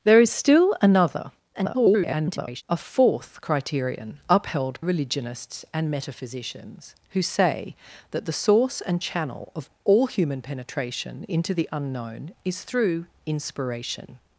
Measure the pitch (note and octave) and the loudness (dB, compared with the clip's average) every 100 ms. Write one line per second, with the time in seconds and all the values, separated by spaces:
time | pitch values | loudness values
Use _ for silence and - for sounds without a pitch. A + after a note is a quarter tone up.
0 | G#3+ A3 A#3 - - D4+ F#4 - G3+ F#3+ | 8 8 8 4 6 6 6 4 6 6
1 | F3 - C3 _ _ - F#3+ B3+ A3 G#3 | 4 0 -10 _ _ -4 -2 4 4 4
2 | E3+ D3+ D#3 - - B2+ - E3+ - - | 0 -2 -2 -4 -10 -12 -4 -4 -2 4
3 | B3 B2+ - - - D3 - C#3+ B2+ - | 4 4 -8 -14 -2 -2 0 -2 -2 -6
4 | A2 - - F#3+ - D3+ C3 B2+ F3 F3 | -10 -14 2 2 2 -4 -4 -4 -4 -2
5 | C3 C#3+ A#2+ A#2+ - - - D#3 D#3+ C#3+ | -2 -4 -6 -10 -14 -18 -8 -4 -2 -4
6 | C3+ - A#2+ B2+ A#2+ - G#2 D#3 - _ | -6 -12 -10 -10 -10 -14 -16 -18 -20 _
7 | _ F#3+ F3 - F3 - - - - - | _ -4 -2 2 2 0 -10 -14 -20 -20
8 | _ - - - - G#3 B3+ - - F3 | _ -6 -6 -2 4 4 2 -2 -4 -4
9 | - F3 D3+ A#2 - - - _ - G#3 | -2 -4 -6 -8 -12 -12 -14 _ 4 4
10 | B3+ - D#3 C3+ C3 C3 B2+ - B2 - | 4 0 -2 -2 -8 -10 -6 -6 -6 -8
11 | B2 B2 - E3 E3 E3+ D#3+ D3+ C#3 B2+ | -10 -12 -4 -2 -2 -4 -4 -4 -4 -6
12 | A#2 A2+ D3 - F#3 F3 - B3 G#3+ E3 | -8 -10 -12 -6 -6 -6 -4 0 0 0
13 | F3 _ - D3+ - - C3 A#2+ A#2+ - | -6 _ -6 -4 -4 -6 -6 -6 -8 -12
14 | - B2 _ | -14 -20 _